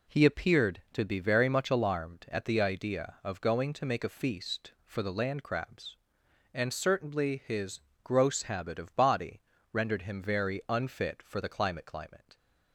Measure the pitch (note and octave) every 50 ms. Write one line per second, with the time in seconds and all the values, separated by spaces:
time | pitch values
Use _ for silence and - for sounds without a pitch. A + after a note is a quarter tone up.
0 | _ _ - D3 D3 C#3+ - - - F#3 F3 D3+ A#2 G2 E2+ - - _ - -
1 | A2 F#2+ G2+ F#2+ F2+ G#2+ G#2 A2+ B2 C3 C3 C3 C3 - C3+ A#2+ A2 G2+ F#2 E2+
2 | D#2+ E2+ E2+ - - - - F2+ - - A2+ A2 G2+ G2 F#2+ F2+ - G#2+ G2 E2+
3 | D#2+ - - - - G2 F#2+ - - A2+ A2+ B2 C3 C#3+ D3 - D3+ C3+ A#2+ A#2
4 | - G#2 - - - C3+ G#2 G2 - - - - - - _ _ _ _ - A#2+
5 | G2+ G2 F2+ G2+ A#2 C3 C#3+ D3 - - F#2 E2+ E2 - - - - - - _
6 | _ _ _ _ _ _ _ _ _ _ - C3+ B2 B2+ - - - F#3 F#3+ F#3
7 | D3+ D3 D3 D3 C#3+ C#3+ C3+ C3+ _ - A#2 G#2 G2 F#2+ - - _ _ _ _
8 | _ - B2 C3 C3 C#3 C3+ - - - G#2 F#2 E2+ E2+ E2 - E2+ - _ -
9 | B2+ C3+ A#2 F#2 F2 E2 - - _ _ _ _ _ _ - A2 A2 A2 A2 G2
10 | F2+ G#2 G2+ F#2+ F#2 G#2+ G#2 G#2 G2+ F#2+ F#2+ G2 - - A#2 A#2 C3 C3 - -
11 | G2+ D#2+ - - - _ - G#2 F2+ F#2 - - G#2 F#2+ F2+ D#2 - - - D#2
12 | D#2 - - - _ _ - _ _ _ _ _ _ _